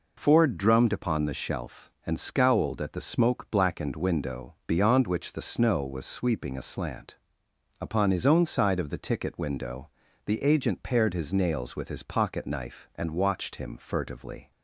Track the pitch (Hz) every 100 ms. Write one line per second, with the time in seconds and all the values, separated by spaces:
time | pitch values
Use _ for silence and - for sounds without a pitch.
0 | _ - - 160 160 90 98 113 117 98
1 | 92 78 76 71 - 65 58 - - _
2 | - 78 - - 131 113 73 67 76 -
3 | - - 117 127 - 104 92 - 73 71
4 | 92 80 67 62 64 - - 85 104 127
5 | 113 87 - - - - 117 85 67 67
6 | - - 123 113 71 67 - - 82 58
7 | - - _ _ _ _ _ _ 92 110
8 | 101 92 117 165 170 - 101 90 73 82
9 | - 117 - - 76 67 62 64 69 _
10 | _ _ - 110 143 156 123 92 - 123
11 | 110 90 73 98 90 73 64 - 71 71
12 | - 117 104 - - 71 62 - - -
13 | 85 80 98 - - - 62 58 - 82
14 | 69 67 60 55 - _